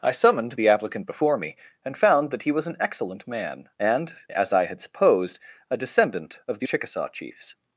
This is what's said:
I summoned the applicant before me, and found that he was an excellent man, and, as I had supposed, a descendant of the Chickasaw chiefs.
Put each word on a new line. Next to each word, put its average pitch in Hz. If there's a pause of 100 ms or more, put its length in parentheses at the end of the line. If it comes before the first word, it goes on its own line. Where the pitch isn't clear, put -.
I 127
summoned 120
the 113
applicant 104
before 147
me, 80 (280)
and 135
found 151
that -
he 147
was 156
an -
excellent 104
man, 73 (120)
and, 127 (160)
as 98
I 92
had -
supposed, 98 (300)
a 127
descendant 113
of 107
the -
Chickasaw -
chiefs. - (220)